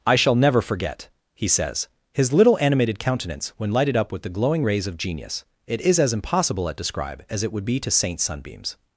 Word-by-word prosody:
"I 125 - +5
shall 120 0 +5
never 125 -2 +4
forget," - - -6 0.3
he - - -4
says, - - +2 0.2
"his 135 0 +1
little 225 +8 +7
animated 130 -7 +2
countenance 85 - -4
when 105 -2 -3
lighted 135 -1 +2
up 105 -3 -1
with 95 - -8
the - - -8
glowing 130 - 0
rays 100 -2 0
of 100 -4 -7
genius; 80 -2 -6 0.2
it 115 0 -4
is 180 0 +4
as 140 -7 +3
impossible 105 - -1
at 75 - -9
describe - - -6
as 110 -2 -2
it 110 - -3
would 105 -2 -6
be 120 +4 -1
to - - -6
saint 85 -3 +2
sunbeams." - - -4
115 Hz, 215 wpm, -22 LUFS, 100-135 Hz, 0.3 s, little